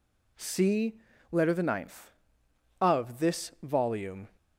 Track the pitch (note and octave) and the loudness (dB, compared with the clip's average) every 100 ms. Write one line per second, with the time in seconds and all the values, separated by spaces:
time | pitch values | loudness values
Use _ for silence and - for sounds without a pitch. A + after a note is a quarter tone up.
0 | _ _ _ _ - - F#3+ G#3+ A3 A3 | _ _ _ _ -8 0 2 2 -2 -6
1 | _ _ _ E3+ D#3+ F3 E3 G2+ D#2 - | _ _ _ 0 2 2 0 -2 -6 -18
2 | - _ _ _ _ _ _ _ F#3 C#3+ | -20 _ _ _ _ _ _ _ 2 4
3 | A#2+ A#2+ D#3+ E3 - - C#3+ C#3 A#2+ A2 | 0 0 0 0 -10 -14 -2 0 2 -2
4 | G2 F#2+ G#2 _ _ | -4 -10 -14 _ _